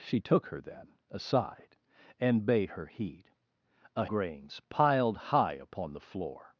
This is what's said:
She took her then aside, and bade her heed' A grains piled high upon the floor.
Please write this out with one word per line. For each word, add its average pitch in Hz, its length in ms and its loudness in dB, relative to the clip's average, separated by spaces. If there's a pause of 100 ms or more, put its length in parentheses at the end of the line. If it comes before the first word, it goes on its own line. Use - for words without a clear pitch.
She - 160 0
took - 280 2
her 76 120 -8
then - 340 -16 (160)
aside, - 680 -2 (420)
and 120 260 2
bade 107 260 2
her 82 160 -10
heed' - 420 -8 (680)
A 113 120 0
grains 87 640 -6
piled 131 480 4
high 113 360 2
upon 71 400 -8
the 71 80 -12
floor. - 480 -8 (120)